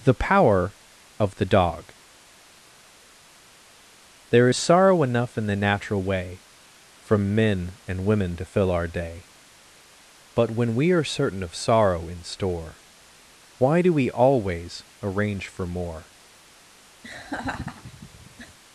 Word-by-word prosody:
THE 130 Hz, -, +5 dB
POWER 100 Hz, -, +3 dB, 0.4 s
OF 105 Hz, -2 st, -1 dB
THE 105 Hz, -, -2 dB
DOG 90 Hz, -4 st, +1 dB, 2.4 s
There 120 Hz, +1 st, +7 dB
is 125 Hz, -, +3 dB
sorrow 180 Hz, -1 st, +6 dB
enough 120 Hz, -2 st, -1 dB
in 110 Hz, -2 st, -3 dB
the 100 Hz, -1 st, -1 dB
natural 100 Hz, -1 st, -1 dB
way 95 Hz, -1 st, -5 dB, 0.5 s
From 100 Hz, -2 st, 0 dB
men 100 Hz, -5 st, 0 dB
and 95 Hz, 0 st, -7 dB
women 100 Hz, -5 st, 0 dB
to 95 Hz, -, -9 dB
fill 95 Hz, 0 st, 0 dB
our 85 Hz, -1 st, -1 dB
day; 85 Hz, 0 st, -10 dB, 1.0 s
But 115 Hz, -1 st, +2 dB
when 115 Hz, 0 st, -1 dB
we 145 Hz, +9 st, +2 dB
are 170 Hz, -4 st, +3 dB
certain 130 Hz, -10 st, -3 dB
of 85 Hz, -, -12 dB
sorrow 95 Hz, -8 st, +2 dB
in 85 Hz, 0 st, -14 dB
store, 85 Hz, -1 st, -7 dB, 0.8 s
Why 140 Hz, +8 st, +4 dB
do 180 Hz, -1 st, +4 dB
we 135 Hz, -5 st, +1 dB
always 105 Hz, -10 st, 0 dB, 0.2 s
arrange 100 Hz, -1 st, -3 dB
for 95 Hz, -2 st, -9 dB
more? 85 Hz, -3 st, -9 dB
100 Hz, 120 wpm, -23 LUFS, 90-120 Hz, 2.4 s, There